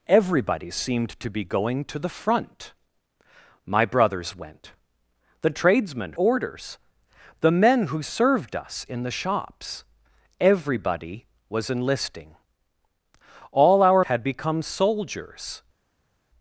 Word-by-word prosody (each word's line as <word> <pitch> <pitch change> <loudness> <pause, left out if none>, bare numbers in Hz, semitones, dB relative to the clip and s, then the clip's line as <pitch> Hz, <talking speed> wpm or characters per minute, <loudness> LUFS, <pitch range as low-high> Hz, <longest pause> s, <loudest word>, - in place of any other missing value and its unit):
Everybody 185 - +2
seemed 120 +2 -2
to - - -7
be 105 +1 -5
going 120 +9 -2
to 150 - -8
the 180 - -4
front. 225 +6 -3 0.9
My - - +3
brothers 90 -2 +1
went; 80 -4 -17 0.7
the 160 -1 +1
tradesmen 175 - +1
orders; 230 +8 -1 0.6
the 160 - +5
men 220 +5 +5
who 155 -1 -4
served 255 - +1
us - - -7
in 120 -1 -8
the 125 - -5
shops; - - -5 0.6
everybody 120 - 0 0.2
was 110 +2 -4
enlisting. 125 - -3 1.1
All 185 +8 +7
our 185 0 +7
had 120 -8 -2
become 155 +5 -3
soldiers. 205 +5 -4
145 Hz, 110 wpm, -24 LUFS, 115-190 Hz, 1.1 s, All